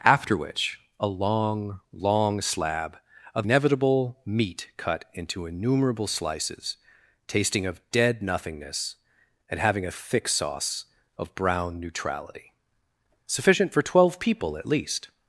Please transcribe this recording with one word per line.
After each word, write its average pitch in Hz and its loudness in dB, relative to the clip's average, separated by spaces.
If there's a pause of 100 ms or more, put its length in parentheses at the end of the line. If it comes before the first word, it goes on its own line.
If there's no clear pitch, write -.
After 120 6
which - -6 (200)
a 104 0
long 104 0 (140)
long 104 2
slab 80 -4 (380)
of 110 -2
inevitable 135 2
meat 104 -2
cut - -4
into 87 -8
innumerable 113 0
slices, - -6 (500)
tasting 101 0
of 90 -6 (100)
dead 117 4
nothingness 82 -6 (520)
and 90 -4
having 101 0
a 87 -4
thick - -2
sauce - -4 (320)
of - -8
brown 90 0
neutrality: 76 -8 (760)
sufficient 180 4
for 147 4
twelve 180 6
people 87 -2
at 80 -10
least. - -4 (200)